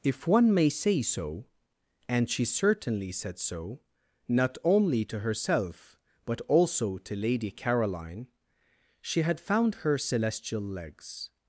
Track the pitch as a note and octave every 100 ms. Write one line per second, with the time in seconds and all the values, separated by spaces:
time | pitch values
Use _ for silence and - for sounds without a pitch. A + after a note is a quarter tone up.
0 | C#3 - - A3 A#3 F#3+ D3+ - G#3 F3+
1 | A2+ - D2+ E2 - _ _ _ _ _
2 | - B2 A#2+ - A#2+ - G3 G#3+ - G#2
3 | F#2+ F#2 G2 F2 - E2+ E2+ C3 _ _
4 | _ _ - B2 B2+ - E3 G3+ G3+ A#2+
5 | G#2+ G#2+ A2 A2 - D#3 F#2 - - _
6 | _ _ - A#2 - D#3+ E3+ - A2 F#2+
7 | - G2+ A2+ B2 G#2 - B2 B2 G#2+ F2
8 | E2 F#2 B2 _ _ _ _ _ _ _
9 | - F3 D#3+ D3+ - G#3+ A#3 - D#3 C#3
10 | - A#2+ A2 - - A2 G2+ F#2+ D#2+ -
11 | - - - _